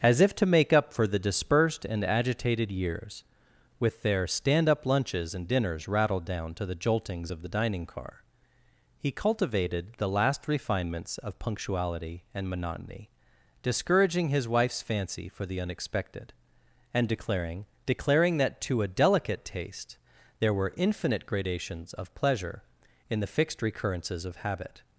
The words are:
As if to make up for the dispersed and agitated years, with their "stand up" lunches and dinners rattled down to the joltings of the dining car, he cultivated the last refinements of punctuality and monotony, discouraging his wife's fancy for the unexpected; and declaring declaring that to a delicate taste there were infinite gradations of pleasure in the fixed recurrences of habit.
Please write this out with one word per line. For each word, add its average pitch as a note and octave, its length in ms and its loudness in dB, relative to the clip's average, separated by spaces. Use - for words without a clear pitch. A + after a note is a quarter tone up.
As A#2+ 160 6
if G3+ 160 8
to - 120 2
make E3 260 6
up D3 180 4
for A2+ 140 2
the G2+ 140 0
dispersed C#3+ 680 2
and G#2+ 180 0
agitated A#2 680 0
years, F#2 520 -4
with A#2 220 0
their F#2+ 240 2
"stand D3+ 420 2
up" D3+ 200 2
lunches G2 480 0
and F2+ 120 -6
dinners F#2 400 0
rattled G2+ 380 2
down E2 300 -4
to G#2+ 100 -4
the F#2 100 -4
joltings F2+ 560 -2
of E2 120 -8
the F2 80 -10
dining G#2 360 -2
car, - 380 -14
he C#3 140 -2
cultivated G#2 880 0
the G2+ 100 0
last G#2 400 0
refinements F2+ 680 -2
of - 200 -10
punctuality F2 880 -4
and G2 140 -4
monotony, F2 600 -6
discouraging F3 680 2
his C3+ 180 0
wife's A#2+ 340 0
fancy F#2 460 -4
for G2 180 -8
the F#2 140 -4
unexpected; - 720 -6
and A#2+ 160 0
declaring F#2+ 560 -2
declaring D#3 520 2
that C3+ 240 0
to A#2+ 200 0
a G2 60 0
delicate C3 560 2
taste - 540 -10
there G#2+ 140 2
were G2 240 0
infinite E3+ 480 0
gradations F2+ 680 -4
of - 220 -10
pleasure G#2+ 500 -2
in G#2+ 100 0
the G2+ 80 0
fixed - 340 -2
recurrences F#2 640 -2
of F2+ 140 -8
habit. - 440 -6